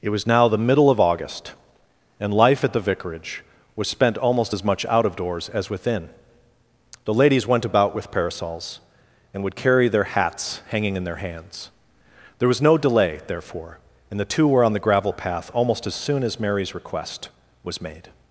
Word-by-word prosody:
It - - -4
was 105 -1 -2
now 120 +1 +6
the 110 -1 +1
middle 135 +6 +5
of 135 - +3
August, 85 -1 0 0.7
and 105 0 -3
life 120 +5 +5
at - - +1
the 115 - 0
vicarage 90 -5 -6 0.3
was - - -3
spent - - +1
almost 120 -4 0
as 100 -2 -4
much 100 0 -1
out 115 0 +2
of 90 - -5
doors 90 -2 -6
as - - -5
within. - - -4 1.0
The 110 - -2
ladies 135 -2 +4
went 120 -1 +2
about 100 -3 +2
with - - -8
parasols, 85 -1 -5 0.5
and 100 0 -7
would 95 - -5
carry 130 -1 +4
their 105 -4 +1
hats - - -3
hanging 105 -3 -2
in 90 - -5
their 85 -2 -7
hands. 85 -4 -11 0.7
There 125 - +2
was 125 +1 +1
no 155 +2 +6
delay 140 -7 +2
therefore, - - -10 0.3
and 100 - -8
the 100 - -1
two 155 +9 +2
were 130 -4 +5
on 110 - +2
the 105 - -1
gravel 100 -1 +1
path 90 -3 -7
almost 120 -1 0
as - - -5
soon 140 -3 -2
as 115 -2 -3
Mary's 100 -3 -3
request - - -9 0.3
was - - -8
made. - - -13
110 Hz, 190 wpm, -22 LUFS, 100-120 Hz, 1.0 s, now